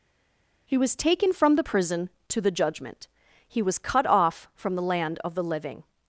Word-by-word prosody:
He 270 - +1
was 260 -2 +1
taken 355 +5 +3
from 300 -4 +5
the 325 - +2
prison 180 - -1 0.2
to 225 - 0
the 200 -1 +2
judgment; 155 -3 -4 0.4
he 235 - -3
was 185 -4 0
cut 265 +2 +1
off 170 -5 +3
from 195 -3 -4
the 180 - -3
land 170 -3 -2
of 170 0 -7
the 180 -1 -2
living." 155 -3 -6
185 Hz, 190 wpm, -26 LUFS, 170-260 Hz, 0.4 s, from